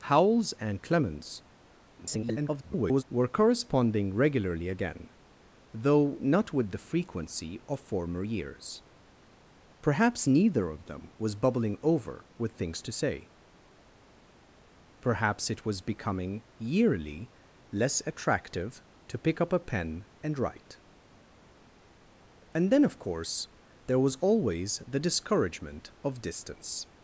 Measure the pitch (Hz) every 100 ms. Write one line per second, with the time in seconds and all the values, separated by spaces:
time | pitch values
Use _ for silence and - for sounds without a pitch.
0 | - 143 196 233 214 - 107 98 - 170
1 | 113 76 - - - - - - - -
2 | 85 110 117 117 147 143 - 190 98 135
3 | - 123 123 - 214 240 - 135 120 107
4 | 98 98 151 135 95 82 87 95 95 -
5 | - - - - - - - 113 131 147
6 | 143 135 135 170 220 143 107 104 - 170
7 | 180 90 78 - 82 92 - 139 - 98
8 | 85 87 104 110 71 69 - - - -
9 | - - - - - - - - - 143
10 | 233 233 139 135 214 135 87 76 - 73
11 | 78 - 110 104 131 127 110 101 151 165
12 | 90 62 - - 113 - 90 80 - -
13 | 147 73 - - - - - - - -
14 | - - - - - - - - - -
15 | 123 101 107 104 - 110 110 98 101 104
16 | 110 95 90 104 - - 113 180 233 101
17 | 73 76 120 - - - - 101 127 -
18 | - - - 104 - 92 98 - - -
19 | - 123 165 165 170 180 - 104 82 80
20 | 101 - 151 143 92 - - - - -
21 | - - - - - - - - - -
22 | - - - - - 165 190 269 294 -
23 | 101 82 82 - - - - - - 127
24 | 135 131 190 226 127 85 98 - - 139
25 | 170 - - 196 95 - 76 73 - -
26 | 143 127 92 - - - - - - -